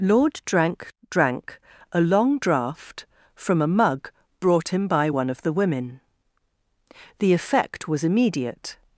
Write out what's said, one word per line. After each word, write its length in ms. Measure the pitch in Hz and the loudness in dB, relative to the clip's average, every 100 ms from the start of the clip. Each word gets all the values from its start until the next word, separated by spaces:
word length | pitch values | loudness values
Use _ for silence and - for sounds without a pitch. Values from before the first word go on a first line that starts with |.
Lord 380 | 190 220 294 - | 4 2 2 -2
drank 460 | - 185 165 180 - _ _ | -2 0 0 -2 -14 _ _
drank 480 | 180 139 127 - - _ - - | 0 0 0 -10 -20 _ -20 -4
a 100 | 175 | 0
long 380 | 170 196 247 285 | 2 4 2 0
draught 640 | 190 143 120 156 - - - _ _ | 0 0 -2 -8 -16 -20 -20 _ _
from 260 | - - 170 | -10 -2 0
a 60 | 151 | 2
mug 420 | 196 208 135 - _ _ _ | 2 2 0 -10 _ _ _
brought 300 | 185 175 - | 2 2 0
him 180 | 185 196 | -4 0
by 240 | 160 151 | 0 0
one 200 | 139 127 | 0 -2
of 120 | 127 | -4
the 100 | 165 | -4
women. 480 | 156 196 135 123 127 _ _ _ _ _ _ _ _ _ - - _ | -2 -2 -2 -6 -14 _ _ _ _ _ _ _ _ _ -20 -20 _
The 140 | 196 | 0
effect 560 | 175 - 262 - - - | 0 2 -2 -2 -10 -6
was 160 | 151 | -2
immediate. 760 | 160 208 247 147 120 - - - _ | 0 2 0 -2 -6 -8 -18 -18 _